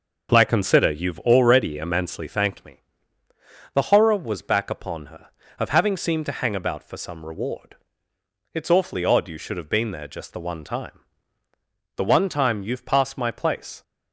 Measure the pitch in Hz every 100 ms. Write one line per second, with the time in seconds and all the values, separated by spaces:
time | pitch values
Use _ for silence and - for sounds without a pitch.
0 | _ _ - 117 113 104 95 151 90 78
1 | 87 85 - 127 120 127 104 73 82 87
2 | 90 - 78 104 101 98 - 67 _ _
3 | _ _ _ _ _ - - - - 208
4 | 220 208 131 101 - 104 - - 95 80
5 | 76 80 - _ _ - 113 156 202 190
6 | - 160 147 127 120 101 87 76 _ 90
7 | - 82 80 82 131 92 _ - _ _
8 | _ _ _ _ _ 160 - 180 175 95
9 | 87 117 87 78 - 92 78 107 113 80
10 | 73 85 - 90 85 85 76 123 104 _
11 | _ _ _ _ _ _ _ _ _ -
12 | 98 139 190 147 131 107 98 123 - 139
13 | 135 - 120 - 165 - - - _ _
14 | _